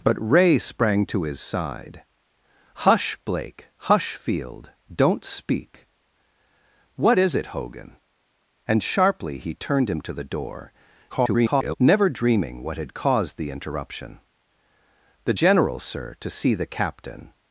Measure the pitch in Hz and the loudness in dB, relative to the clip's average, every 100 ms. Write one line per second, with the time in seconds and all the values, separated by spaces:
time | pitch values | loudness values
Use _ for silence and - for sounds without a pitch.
0 | - 104 110 156 185 131 - - 110 101 | 2 0 4 4 6 4 0 -2 0 2
1 | 101 104 78 69 - 92 80 60 - 82 | 0 -2 -2 -6 -6 -4 -4 -8 -12 -18
2 | _ _ _ _ _ _ _ - 185 220 | _ _ _ _ _ _ _ 0 4 4
3 | - - - 87 57 - - _ - 208 | 0 -6 -4 -4 -6 -14 -20 _ 2 2
4 | - - - 87 64 53 - _ _ 82 | 2 -6 -2 -2 -4 -12 -18 _ _ 0
5 | 139 220 - - - 104 - - _ _ | 2 2 -6 -10 -4 -4 -4 -20 _ _
6 | _ _ _ _ _ _ _ _ _ - | _ _ _ _ _ _ _ _ _ 0
7 | 170 208 185 127 - 82 60 60 50 - | 4 4 4 0 -2 -8 -8 -12 -18 -20
8 | _ _ _ _ _ _ - 113 - - | _ _ _ _ _ _ 0 0 0 2
9 | 190 - 82 67 - 76 - 139 117 80 | 2 2 -6 -6 -6 -8 -2 0 2 -2
10 | - 71 69 78 62 50 - _ _ _ | -4 -8 -6 -6 -6 -10 -14 _ _ _
11 | _ - 123 117 117 139 - 80 127 202 | _ 0 2 4 4 2 0 4 4 6
12 | 196 123 120 113 69 62 71 78 71 - | 2 2 2 2 0 -6 -6 -6 -6 -2
13 | 139 123 82 - 76 67 76 73 69 - | 0 0 0 -4 -6 -6 -6 -6 -8 -12
14 | 58 52 _ _ _ _ _ _ _ _ | -12 -16 _ _ _ _ _ _ _ _
15 | _ _ - 104 170 196 92 64 - - | _ _ -2 2 4 4 2 -2 -8 -8
16 | 58 - - - 135 98 87 - 92 - | -10 -8 -8 0 0 0 -2 -2 -2 -4
17 | - 53 - _ _ | -14 -14 -16 _ _